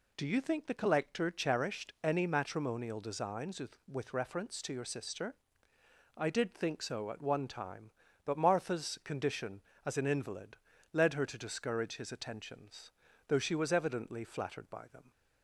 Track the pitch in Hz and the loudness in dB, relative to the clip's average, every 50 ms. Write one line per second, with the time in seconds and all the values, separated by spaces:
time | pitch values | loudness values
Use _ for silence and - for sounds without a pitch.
0 | _ _ _ - 147 143 190 269 262 - 320 302 - - 233 - - 208 160 143 | _ _ _ -4 -2 2 2 2 2 2 0 0 0 -4 -4 2 4 6 6 6
1 | - _ - - 165 170 - - - 147 127 120 135 190 202 - - - - _ | 4 _ -2 0 0 0 0 0 4 4 4 4 4 0 -2 -6 -10 -14 -10 _
2 | - 156 160 180 180 175 156 143 139 - - 165 147 131 113 120 120 117 107 107 | 0 2 4 4 2 4 4 2 2 2 -2 0 0 0 0 -2 -2 -4 -4 -4
3 | 101 113 98 - 117 101 101 110 135 190 190 - 139 - - _ _ - 139 131 | -4 -6 -4 -4 -4 -2 -2 -4 -4 -6 -6 -6 -8 -10 -10 _ _ -6 -6 -6
4 | 117 - - 127 123 - - 175 180 127 - - - - 139 123 120 - - 120 | -6 -2 -2 -2 -2 0 -2 -6 -6 -4 -8 -10 -6 -6 -6 -6 -6 -6 -8 -8
5 | - - - - 160 226 269 _ _ _ _ _ _ _ _ _ _ _ - _ | -8 -8 -6 -6 -6 -6 -6 _ _ _ _ _ _ _ _ _ _ _ -20 _
6 | _ _ _ - 160 160 160 226 240 185 - - - 165 156 - - - 135 110 | _ _ _ -2 -2 2 2 2 0 0 0 -2 0 0 0 -2 -4 -4 -2 -2
7 | 104 101 120 - 143 139 143 143 139 123 - 120 101 92 92 104 107 110 _ _ | -2 -4 -4 -2 2 2 2 2 2 -4 -4 -6 -6 -8 -8 -12 -14 -18 _ _
8 | _ _ _ _ _ - 143 156 156 175 190 180 - - 175 165 147 - - - | _ _ _ _ _ -2 0 6 6 6 6 6 4 0 -2 -2 -2 -6 -8 -8
9 | _ - 156 135 135 143 - - 127 104 98 98 _ _ _ - _ 147 - 143 | _ -6 -2 2 2 2 2 0 -6 -6 -8 -10 _ _ _ -8 _ -2 -2 0
10 | 135 139 143 143 127 120 98 101 101 107 - _ _ _ _ _ - _ - 151 | 2 2 2 2 0 -2 -6 -8 -8 -12 -18 _ _ _ _ _ -20 _ 4 6
11 | 165 165 147 143 139 - - 113 117 107 - - - 135 117 113 113 - - - | 6 6 6 2 -2 -2 -2 -8 -8 -8 -8 -4 -2 -2 0 0 0 -2 -4 -8
12 | 120 - 123 - - - 110 107 - - 117 110 107 104 - - - - _ _ | -8 -8 -8 -8 -8 -8 -8 -8 -10 -12 -14 -14 -16 -18 -18 -18 -20 -20 _ _
13 | _ _ _ _ _ - 151 135 - - 165 151 156 143 170 175 151 151 123 117 | _ _ _ _ _ 0 2 2 2 0 0 0 2 4 4 2 2 2 -2 -2
14 | 110 - 120 117 113 - - - 104 95 - - 104 _ 110 113 117 117 - - | -4 -6 -8 -8 -8 -6 -4 -4 -4 -4 -6 -12 -12 _ -12 -12 -12 -14 -20 -20
15 | - 127 _ _ _ _ _ _ | -20 -20 _ _ _ _ _ _